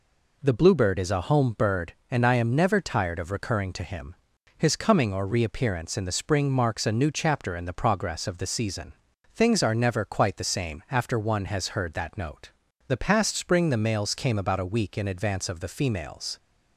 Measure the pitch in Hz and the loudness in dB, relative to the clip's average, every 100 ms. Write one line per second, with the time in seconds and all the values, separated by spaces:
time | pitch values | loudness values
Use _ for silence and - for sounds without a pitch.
0 | _ _ _ _ 139 117 170 160 104 90 | _ _ _ _ 0 6 6 6 4 2
1 | 90 95 - 147 131 104 104 92 82 - | 0 -2 2 2 2 2 0 0 -4 -12
2 | _ 123 120 123 117 135 185 208 - 117 | _ 2 4 4 2 2 2 2 0 0
3 | 90 85 82 98 - 110 95 - 87 85 | 0 -2 -4 -6 -2 -2 -2 -6 -8 -8
4 | 69 - _ _ _ _ 156 - - 202 | -10 -18 _ _ _ _ 0 2 4 4
5 | 113 95 98 120 113 - 120 87 - - | 4 0 0 2 0 0 -2 -2 -4 -6
6 | 90 - - 147 143 131 117 - 113 107 | -4 -6 0 0 2 2 0 0 -2 2
7 | 151 - 160 147 - 85 87 - 120 95 | 0 0 0 0 -4 -6 -8 -2 0 0
8 | 92 78 - 87 95 - 104 80 73 - | -2 -6 -8 -6 -6 -4 -4 -6 -12 -18
9 | _ _ _ - 233 214 117 113 120 117 | _ _ _ 0 2 4 2 2 2 0
10 | 101 - 110 - 92 113 85 78 - 127 | -4 0 0 0 -4 -4 -4 -10 -4 -4
11 | - 120 104 107 95 98 - - 87 85 | 0 -2 0 -2 -2 -4 -4 -4 -4 -6
12 | 80 - 80 - - _ _ _ - 131 | -8 -6 -8 -10 -20 _ _ _ -4 -2
13 | - 214 196 - - 175 170 117 110 107 | 2 2 2 -4 0 2 2 2 2 0
14 | 104 - 131 107 95 95 92 117 101 - | -2 -2 -2 0 0 -2 -2 -2 -2 -4
15 | 98 90 107 95 - 85 87 - 139 95 | -4 -2 -2 -2 -4 -6 -10 -4 -2 -2
16 | 73 - - - _ _ _ | -6 -10 -10 -12 _ _ _